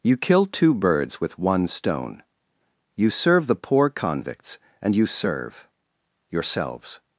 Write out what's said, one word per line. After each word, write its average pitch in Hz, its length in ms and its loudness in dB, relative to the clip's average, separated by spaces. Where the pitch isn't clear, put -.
You 127 140 4
kill 190 280 4
two 165 280 2
birds 85 480 0
with - 160 -6
one 92 300 2
stone. 64 560 -6
You 107 140 2
serve 170 380 2
the 123 80 2
poor 139 340 2
convicts, 71 680 -6
and 101 160 0
you 110 100 4
serve 67 640 -6
yourselves." 78 720 -6